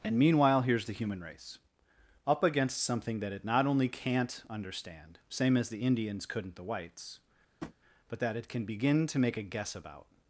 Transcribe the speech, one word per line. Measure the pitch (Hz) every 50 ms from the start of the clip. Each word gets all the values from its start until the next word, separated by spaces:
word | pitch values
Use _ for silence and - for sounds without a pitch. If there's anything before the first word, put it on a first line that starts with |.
| -
"And | 110 110
meanwhile, | 117 139 165 165 147 143 135 135 131
here's | 120 127 120 113 107
the | - 104
human | - 117 104 101 92
race, | 85 80 - - - - - - _ _ _ _ _ _ _ _ - _ _ _ _
up | 139 151 151 -
against | 170 147 143 131 127 - - -
something | - 120 113 - 120 113 107
that | 101 101 98
it | 98 -
not | 107 117 127 135
only | 139 139 135 131
can't | 127 - - - 131 123 127 123 120 - - - -
understand, | 110 107 98 92 92 - - 90 85 78 78 80 82 - _ _
same | - - 127 131 127
as | 123 113 104
the | 110 101
Indians | 120 131 127 113 110 104 101 98 -
couldn't | - - 113 92 92 87
the | - 90
whites, | 98 113 98 85 87 _ - - - - - _ _ _ _ _ _ _ _ - - _ _ _ _ _ _ _ _
but | 117 -
that | 123 117 110
it | 117 110 -
can | - 123 107
begin | 101 110 104 123 143 143 156 160 151
to | - 135
make | 127 120 -
a | 110
guess | 104 92 - 110 101 - -
about. | 98 78 80 71 73 - _ _ _ _